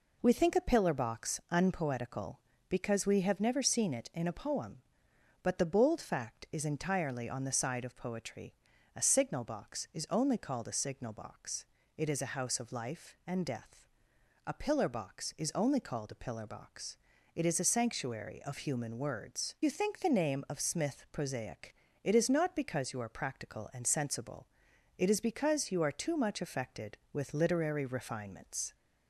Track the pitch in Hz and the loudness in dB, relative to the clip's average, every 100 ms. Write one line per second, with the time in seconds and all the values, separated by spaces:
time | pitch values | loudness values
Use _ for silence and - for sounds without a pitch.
0 | _ _ 240 233 339 349 - 240 180 135 | _ _ 4 6 6 4 4 6 6 4
1 | 117 113 - - _ 175 185 - 156 127 | 0 -2 -6 -6 _ 4 4 2 0 0
2 | 120 110 95 120 _ _ _ 185 - 202 | -4 -6 -6 -10 _ _ _ -2 2 2
3 | 202 202 185 190 220 262 247 - 208 117 | 4 4 4 2 2 2 2 2 0 -2
4 | - 170 170 170 285 269 107 - _ _ | -6 -2 -2 -2 -2 -2 -4 -12 _ _
5 | _ _ _ _ 185 - 170 196 269 330 | _ _ _ _ -2 2 2 6 6 4
6 | - 151 113 _ - 160 147 147 180 190 | -2 -4 -4 _ -8 -4 -2 -2 0 0
7 | 147 120 117 135 135 - 139 123 123 - | 0 -2 -4 -4 -2 0 0 -2 -6 -8
8 | 123 113 - - - _ _ _ _ - | -6 -6 -8 -12 -14 _ _ _ _ 0
9 | - - 269 139 117 107 - - - 160 | 4 4 4 -2 -4 -8 -8 -10 -8 -8
10 | 156 190 277 233 - 123 107 - 143 131 | 0 2 2 0 -2 -6 -2 -2 -4 -4
11 | 117 107 - - - - - _ _ - | -8 -10 -14 -14 -8 -8 -10 _ _ -4
12 | 156 139 131 143 127 - 117 123 117 165 | -2 0 -2 -4 -2 -2 -4 -4 -4 -6
13 | - - - 185 160 113 - - - _ | -12 -16 -4 -2 -2 -4 -8 -20 -20 _
14 | _ _ _ _ - - - 302 175 120 | _ _ _ _ -10 -6 0 2 2 0
15 | 92 - - - 156 - 233 277 - 120 | -8 -8 -10 -4 -4 0 2 2 0 -6
16 | 107 107 - 113 107 104 - - - - | -6 -8 -6 -6 -8 -12 -14 -14 -14 -14
17 | _ _ _ - 165 165 175 240 240 - | _ _ _ -2 0 2 2 4 2 0
18 | 131 110 104 - - 135 - 127 117 113 | -4 -4 -8 -10 -10 -6 -4 -2 -2 -4
19 | 143 110 - - - - 302 - 415 - | -4 -4 -6 -6 -8 -2 -2 0 -4 0
20 | 370 226 156 135 - 151 - 175 143 - | 2 4 4 0 -4 -4 -2 0 -2 -4
21 | - - 143 127 104 73 - _ _ _ | -10 -4 -2 -2 -6 -10 -18 _ _ _
22 | - 226 220 277 359 320 262 156 131 131 | 4 4 6 4 2 -2 -2 -2 -2 -4
23 | 113 - 139 - - 110 107 123 120 156 | -6 -4 -6 -6 -12 -10 -10 -6 0 0
24 | 147 - 117 - - _ _ _ _ - | 0 -4 -8 -14 -18 _ _ _ _ 0
25 | 185 208 226 - 294 302 - 180 151 - | 2 4 0 0 2 2 0 2 0 0
26 | - 339 214 - - 135 127 - 107 - | -2 0 0 -2 -4 -4 -6 -8 -10 -12
27 | _ 147 135 147 170 175 156 147 135 127 | _ -6 -4 2 4 4 2 0 -2 -4
28 | - 110 101 87 - - - _ _ _ | -4 -8 -8 -14 -10 -8 -8 _ _ _